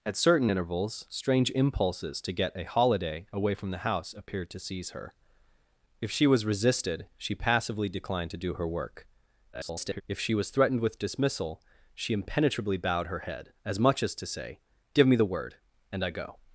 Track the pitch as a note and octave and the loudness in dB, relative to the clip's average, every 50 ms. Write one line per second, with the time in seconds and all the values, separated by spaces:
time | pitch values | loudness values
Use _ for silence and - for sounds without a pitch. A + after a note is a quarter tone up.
0 | _ A2 G2 - - E3+ F3 D3+ B2+ G#2+ G2 F#2+ F2 E2+ F2 F2 G2 G#2+ - - | _ -4 -4 2 4 6 6 6 4 2 2 2 0 -2 -2 -2 -2 -4 -4 -10
1 | - _ - - - C3 C3 C3 B2+ - - C3 C3+ C#3+ - - G2+ F#2 F2 - | -14 _ -12 -4 0 2 4 4 4 2 2 2 2 2 2 2 0 0 0 -4
2 | - D#2 C#2 - - - F#2 F2 F#2+ - - F#2 F2 - - A#2+ B2 B2+ A2+ F#2 | -8 -8 -8 -6 -6 -6 -2 -2 -2 -2 -2 -8 -10 0 2 4 4 4 4 2
3 | F2 D#2+ D#2 E2 G#2 _ - G2+ G2+ G#2 G2 - - F#2+ F#2 F2+ - A2+ G#2 E2+ | 0 -4 -6 -6 -10 _ -4 -2 0 0 0 -2 -4 -6 -6 -4 -2 -2 -2 -2
4 | - - - G2+ - - - G2 F2 - - F2+ - - F#2+ F#2 F2 - - - | -4 -8 -14 -14 -12 -8 -6 -6 -6 -8 -10 -12 -10 -8 -8 -8 -8 -8 -10 -12
5 | - - _ _ _ _ _ _ _ _ _ _ _ _ _ _ _ _ _ _ | -12 -12 _ _ _ _ _ _ _ _ _ _ _ _ _ _ _ _ _ _
6 | - G#2 - - D3 C#3+ C3+ A#2 G#2 G#2+ G#2+ G2 G#2+ B2 B2 - - F#2+ E2 - | -8 -6 0 2 6 6 6 4 4 0 0 4 4 2 2 2 -2 -4 -4 -4
7 | A2+ _ _ _ - - C#3 - - A#2 A#2 A#2 - - A2 G#2 G#2 G2 F2 F#2+ | -8 _ _ _ -8 -8 -6 -2 2 2 2 2 2 -2 -4 -2 -2 -2 -2 -6
8 | - - F#2+ F2+ E2+ E2 - F2 F2+ F2+ D#2+ - E2+ E2 E2+ E2 C2+ - _ - | -6 -4 -4 -4 -4 -4 -6 -6 -4 -4 -4 -2 -4 -2 -2 -4 -6 -6 _ -20
9 | - _ _ _ _ _ _ _ _ _ - - - - E2 - - - F#2+ G2 | -20 _ _ _ _ _ _ _ _ _ -12 -12 -10 -8 -8 -6 -6 -6 -6 -8
10 | - - G2 - - - A2 G#2 G2 - - C3+ C3 B2 C3 A#2 A2+ A2 - _ | -6 -8 -6 -4 -2 0 0 0 0 0 4 4 4 4 4 0 0 0 -2 _
11 | G#2 G2 - - C3+ C3+ - - F2 D#2 D#2+ - _ _ _ _ - _ _ - | -6 -6 -2 0 0 0 0 -2 -6 -6 -6 -10 _ _ _ _ -20 _ _ -10
12 | - - A2+ G2+ G2 - - D3 D#3 C#3 - - G#2 G#2 G2 F2+ F2 F#2 F2 F2 | -4 -2 -2 -2 -2 -2 0 2 2 2 0 -2 -2 -2 -2 0 0 0 0 0
13 | E2+ D#2+ E2+ E2 - F#2 D#2+ - - - _ _ _ G#2 G#2 G2 A#2 C3+ C3+ - | -2 -4 -6 -6 -6 -8 -10 -10 -12 -18 _ _ _ -6 0 4 4 4 4 2
14 | A#2 G#2 - - F#2 - - - C2 A#1 - _ _ _ _ _ _ _ _ C#3+ | -2 -4 -4 -8 -10 -10 -10 -10 -10 -10 -12 _ _ _ _ _ _ _ _ 8
15 | C#3 C3 B2+ A2+ A2 F#2 F#2 D#2+ C2 A#1+ - _ _ _ _ _ _ _ - F#2+ | 8 8 8 6 6 2 2 -4 -6 -8 -14 _ _ _ _ _ _ _ -4 -4
16 | F#2 F2+ E2+ F#2+ - - - - _ - | -4 -2 -4 -6 -10 -10 -12 -20 _ -20